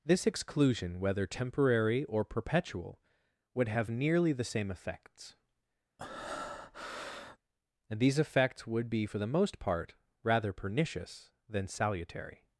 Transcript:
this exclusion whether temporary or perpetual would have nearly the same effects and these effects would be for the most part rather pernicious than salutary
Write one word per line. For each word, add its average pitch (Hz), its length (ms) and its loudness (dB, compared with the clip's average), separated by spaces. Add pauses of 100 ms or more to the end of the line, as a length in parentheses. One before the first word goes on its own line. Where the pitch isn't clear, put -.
this 175 220 4
exclusion 123 720 2
whether 98 280 2
temporary 123 760 2
or 107 200 0
perpetual 101 760 -4 (540)
would 123 140 0
have 110 240 0
nearly 156 420 2
the 123 140 -2
same 104 240 -2
effects - 680 -12 (2500)
and 110 80 -6
these 131 180 4
effects 139 480 2
would 117 240 -2
be 110 160 0
for 104 160 -4
the 107 80 -2
most 170 320 0
part 85 360 -2 (280)
rather 113 300 2
pernicious - 760 -4 (180)
than 101 180 -2
salutary - 760 -4 (140)